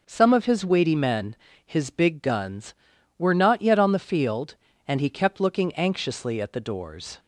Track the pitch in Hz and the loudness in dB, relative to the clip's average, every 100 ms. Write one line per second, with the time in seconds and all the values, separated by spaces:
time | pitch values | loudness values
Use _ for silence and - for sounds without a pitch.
0 | _ - 226 247 247 226 190 180 165 156 | _ 2 4 4 2 -2 2 2 4 2
1 | 131 113 104 110 _ _ _ 165 131 - | 0 -2 -4 -12 _ _ _ -4 -4 0
2 | 170 156 135 110 95 98 - _ _ _ | 0 0 -4 -2 -4 -10 -14 _ _ _
3 | _ _ 180 180 190 240 220 208 196 190 | _ _ 0 4 4 2 2 4 4 2
4 | - 175 127 110 151 - _ _ - 135 | -2 0 0 -2 -8 -14 _ _ -6 -2
5 | 139 - 190 - 190 185 180 - 185 190 | -2 0 -2 0 -2 -2 -4 -2 -4 -4
6 | - - 123 113 104 123 117 98 85 80 | -8 -8 -6 -6 -6 -8 -8 -8 -10 -14
7 | - - | -16 -18